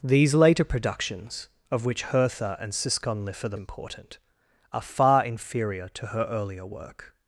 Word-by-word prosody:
These 140 Hz, +2 st, +5 dB
later 160 Hz, +2 st, +7 dB
productions, 125 Hz, -6 st, -5 dB, 0.2 s
of 125 Hz, -2 st, -2 dB
which 125 Hz, -1 st, -2 dB
'Hertha' 120 Hz, -6 st, 0 dB
and 110 Hz, -3 st, -9 dB
'Syskonlif' 105 Hz, -6 st, -2 dB
are 115 Hz, -, -3 dB
the 100 Hz, -, -8 dB
important, 95 Hz, -2 st, -14 dB, 0.5 s
are -, -, -4 dB
far 135 Hz, 0 st, +5 dB
inferior 110 Hz, -5 st, -5 dB
to -, -, -10 dB
her 115 Hz, 0 st, -2 dB
earlier 100 Hz, -4 st, -6 dB
work. 105 Hz, -, -16 dB
115 Hz, 150 wpm, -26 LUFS, 100-130 Hz, 0.5 s, later